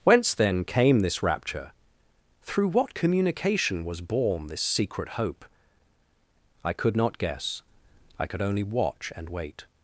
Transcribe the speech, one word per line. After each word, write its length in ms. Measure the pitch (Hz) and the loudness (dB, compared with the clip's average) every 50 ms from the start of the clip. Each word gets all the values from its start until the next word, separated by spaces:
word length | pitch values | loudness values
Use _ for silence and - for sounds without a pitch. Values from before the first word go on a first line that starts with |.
| _ | _
Whence 300 | - 226 247 233 - - | 8 6 8 6 0 2
then 300 | - 110 101 95 92 87 | 2 2 4 4 2 -2
came 380 | - - 127 120 139 135 110 | 0 2 4 6 6 6 6
this 200 | 95 85 - - | 4 2 0 0
rapture? 520 | - 87 78 - - - - 73 67 - _ _ _ _ _ _ _ _ _ _ _ _ _ _ _ | 0 0 0 -2 -4 -8 -8 -8 -10 -12 _ _ _ _ _ _ _ _ _ _ _ _ _ _ _
Through 260 | - - 208 202 190 | -4 0 0 0 2
what 240 | 165 240 - - - | 2 0 0 0 -4
communication 880 | - - 175 180 185 185 180 160 - - 190 214 185 - - 98 85 82 | 0 2 2 4 4 2 0 -2 -2 -2 -2 0 0 -2 -2 -2 -4 -4
was 160 | 85 87 85 | -6 -6 -8
born 460 | 87 - 110 127 127 104 92 80 76 | -6 -4 -2 0 0 0 0 -2 -4
this 140 | 73 80 - | -8 -6 -6
secret 480 | - - - - 104 - - - 85 - | -4 -2 0 -2 -2 -2 -4 -8 -8 -6
hope? 360 | - - 110 90 - _ - - _ _ _ _ _ _ _ _ _ _ _ _ _ _ _ _ _ _ _ _ _ _ - | -6 -4 -4 -4 -4 _ -18 -20 _ _ _ _ _ _ _ _ _ _ _ _ _ _ _ _ _ _ _ _ _ _ -6
I 100 | 87 87 | -6 -4
could 220 | - - 117 104 | 0 -2 0 2
not 220 | 110 113 117 - | 2 0 0 -2
guess, 440 | _ 98 82 73 - - - - - _ _ _ _ _ - _ - _ - - | _ -4 -4 -4 -6 -8 -10 -10 -10 _ _ _ _ _ -20 _ -20 _ -20 -8
I 80 | - 78 | -8 -8
could 160 | - - 90 | -6 -4 -4
only 220 | 101 101 101 101 101 | -2 -2 -2 -2 -4
watch 480 | 101 110 123 104 76 - _ - - - | -2 -2 -2 -2 -2 -4 _ -14 -12 -12
and 140 | - 82 | -12 -12
wait. 380 | 80 87 87 82 73 - - - _ _ _ | -8 -8 -8 -8 -8 -12 -16 -20 _ _ _